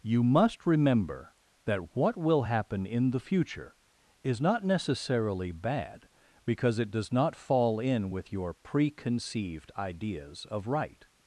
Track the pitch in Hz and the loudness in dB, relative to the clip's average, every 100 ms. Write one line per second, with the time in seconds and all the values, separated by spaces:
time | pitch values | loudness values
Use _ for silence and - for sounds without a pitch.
0 | 110 120 120 143 220 - 170 156 147 120 | 2 4 6 6 4 2 2 4 6 4
1 | 80 67 - _ _ _ - 101 85 123 | 2 -6 -12 _ _ _ -2 -2 -2 0
2 | 175 202 160 156 113 117 - 98 95 117 | 0 0 2 2 2 -2 0 -4 -2 2
3 | 127 120 - 190 151 82 62 _ _ _ | 2 0 0 0 0 -6 -14 _ _ _
4 | _ _ 135 113 156 233 190 185 - 131 | _ _ -4 0 0 0 0 0 0 -2
5 | - 120 110 92 92 82 107 139 90 117 | 0 0 0 -2 -4 -4 -4 -4 -6 -12
6 | - _ _ _ - 226 123 110 107 110 | -20 _ _ _ -4 0 0 0 -2 -4
7 | 104 123 156 - - 131 117 110 127 123 | -2 0 0 -4 0 2 2 0 0 0
8 | 95 95 - 95 90 - - 143 147 - | -2 -4 -6 -6 -6 -8 -4 0 0 -2
9 | 120 120 - 117 95 80 - - 98 85 | -2 -2 -2 -4 -4 -8 -10 -8 -8 -6
10 | 107 85 71 - - 107 101 147 - - | -6 -6 -10 -16 -8 -8 -2 -2 -4 -10
11 | - _ | -20 _